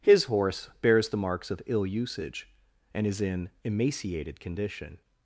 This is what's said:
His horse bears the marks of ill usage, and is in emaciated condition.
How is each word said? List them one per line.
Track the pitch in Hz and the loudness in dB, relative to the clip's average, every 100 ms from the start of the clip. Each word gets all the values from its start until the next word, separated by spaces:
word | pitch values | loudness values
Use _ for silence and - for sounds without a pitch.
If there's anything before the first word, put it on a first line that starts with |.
His | - 202 | 8 6
horse | 147 104 98 - - - | 6 2 2 -2 -14 0
bears | 117 113 107 | 4 4 4
the | 107 | -2
marks | 92 90 - | -2 -4 -6
of | 92 - | -10 -4
ill | 113 | -2
usage, | 95 104 120 - 82 - - _ _ _ _ | -2 -4 -6 -8 -10 -12 -16 _ _ _ _
and | 101 | -2
is | 107 98 | -2 0
in | 98 92 87 _ | -2 -2 -6 _
emaciated | 117 104 131 143 101 82 73 - | -4 0 -2 -2 -6 -6 -8 -10
condition. | 92 87 104 - 78 85 _ _ | -10 -6 -6 -8 -14 -16 _ _